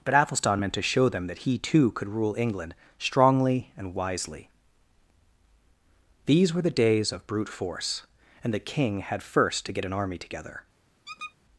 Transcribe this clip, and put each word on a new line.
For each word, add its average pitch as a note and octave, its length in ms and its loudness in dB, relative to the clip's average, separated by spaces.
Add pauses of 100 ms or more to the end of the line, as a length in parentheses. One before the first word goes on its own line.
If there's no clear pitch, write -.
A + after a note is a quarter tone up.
But C3 100 0
Athelstan B2+ 480 2
meant F#2+ 160 -2
to G2 80 -4
show B2+ 260 2
them F2+ 180 -4
that F2 120 -10
he B2+ 200 -2
too C#3 340 4
could - 160 -8
rule G#2+ 300 -2
England G2 360 -4 (240)
strongly C3 760 4
and F#2 180 -10
wisely. F#2 540 -6 (1800)
These E3 280 4
were F3 80 -2
the E3 100 0
days A2+ 400 2
of - 160 -12
brute G#2+ 220 -4
force, - 540 -8 (420)
and A#2 80 0
the G#2 60 -2
king G#2+ 400 -2
had G2 240 -6
first - 420 0
to - 80 -8
get G2 120 -4
an F#2 80 -4
army F#2+ 260 -4
together. D#2 440 -12 (960)